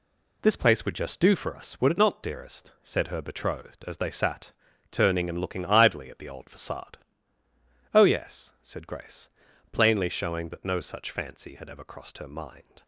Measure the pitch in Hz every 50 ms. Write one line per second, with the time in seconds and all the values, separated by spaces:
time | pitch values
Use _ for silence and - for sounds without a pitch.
0 | _ _ _ _ _ _ _ _ - 214 - - - 123 113 - - 104 87 -
1 | 87 82 - - 170 202 202 - - 82 - - - - - - 123 139 170 180
2 | 214 208 - _ - 82 73 64 62 - - - - - _ _ _ - - 95
3 | 82 - 87 82 76 - - - - 98 78 65 - - - _ - - 85 _
4 | 90 82 - - - 87 73 - - - _ _ _ _ _ _ _ _ - -
5 | 110 98 92 90 87 85 85 87 90 - - 98 87 87 104 110 117 110 90 76
6 | 67 64 - _ 76 71 67 65 - - - - - - - 67 - - - _
7 | _ _ _ _ _ _ _ _ _ _ _ _ _ _ _ _ _ _ - 214
8 | 214 170 107 - - - - - - - _ _ _ - - 87 80 - - 69
9 | - - - - - _ _ _ _ _ _ _ _ _ - - 113 110 113 101
10 | 92 90 - - 101 87 85 82 85 82 85 - - 95 92 90 85 - - 73
11 | - - - - 80 69 - - - - 69 - 80 - 71 71 71 - - -
12 | - - - - - 67 73 80 78 64 - - _ _ _ - _